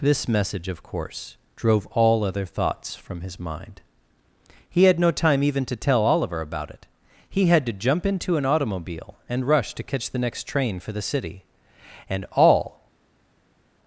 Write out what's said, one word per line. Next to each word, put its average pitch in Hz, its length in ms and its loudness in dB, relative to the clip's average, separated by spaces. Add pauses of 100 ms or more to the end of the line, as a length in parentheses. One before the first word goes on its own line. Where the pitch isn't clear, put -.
This 143 240 2
message, 104 400 0
of 90 140 -6
course, - 540 -8 (200)
drove 110 360 2
all 113 320 4
other 98 220 -2
thoughts - 500 -4
from - 260 -10
his 90 180 -10
mind. 82 420 -10 (840)
He 180 180 4
had 180 140 4
no 175 120 4
time 147 320 2
even 139 220 0
to 123 100 -6
tell 120 260 2
Oliver 107 400 0
about 78 300 -6
it, - 160 -18 (420)
he 190 160 0
had 165 220 4
to 117 60 -2
jump 123 340 0
into 190 280 -2
an 143 100 -2
automobile 107 760 -2 (100)
and 123 180 -2
rush 143 280 0
to - 80 -8
catch - 260 -6
the 123 100 -4
next 123 280 -4
train 117 320 -2
for - 120 -8
the 104 120 -4
city. 92 400 -6 (680)
And 95 220 -2
all 139 500 4 (1040)